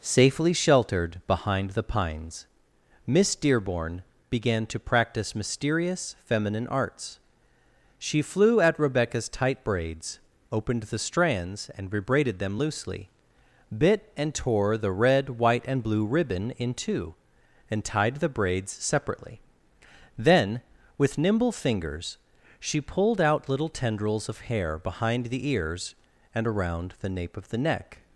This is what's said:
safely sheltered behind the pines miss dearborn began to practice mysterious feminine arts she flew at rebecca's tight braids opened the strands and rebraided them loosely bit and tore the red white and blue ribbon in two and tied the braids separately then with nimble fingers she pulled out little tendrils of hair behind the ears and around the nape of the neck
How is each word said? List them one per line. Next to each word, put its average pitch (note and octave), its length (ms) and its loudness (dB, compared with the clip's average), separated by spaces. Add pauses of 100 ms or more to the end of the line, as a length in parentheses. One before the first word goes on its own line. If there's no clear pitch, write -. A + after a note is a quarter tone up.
safely C3+ 480 4
sheltered G#2 760 2
behind G2 440 0
the - 120 -2
pines D#2+ 640 -4 (600)
miss E3+ 300 2
dearborn F#2 640 0 (280)
began A2+ 380 0
to - 120 -8
practice - 560 0
mysterious E3 800 -4 (100)
feminine G#2+ 420 0
arts - 500 -6 (800)
she - 240 -2
flew G#3+ 400 4
at E3 180 4
rebecca's B2+ 480 2
tight - 340 -2
braids E2 560 -4 (360)
opened A2+ 300 -2
the A2 140 -6
strands G2+ 800 -2
and F#2+ 160 -8
rebraided G#2+ 480 0
them G2 220 -2
loosely F#2+ 500 -6 (680)
bit F#3 400 2
and D3 200 -2
tore G#2+ 420 2
the G#2 140 0
red C3+ 400 2
white A#2 360 2
and C3 160 -2
blue G#2+ 220 0
ribbon A#2 540 -2
in A#2+ 160 -2
two G2 400 -4 (560)
and G#2+ 120 -2
tied A2+ 380 0
the E3+ 80 0
braids F#2+ 500 0
separately - 640 -4 (720)
then B2 460 4 (380)
with C#3 180 2
nimble G#3+ 360 2
fingers E2 680 -4 (420)
she D3 220 -2
pulled G3+ 380 0
out D3+ 280 2
little C#3+ 220 -2
tendrils G#2+ 580 -2
of - 240 -8
hair E2 240 -2
behind A#2 540 -2
the C3 180 -4
ears F2 460 -4 (400)
and A2+ 120 -2
around F2+ 540 -2
the G2+ 80 -4
nape F#2 300 -6
of F#2+ 100 -14
the A2+ 100 -4
neck C#3 420 -4 (160)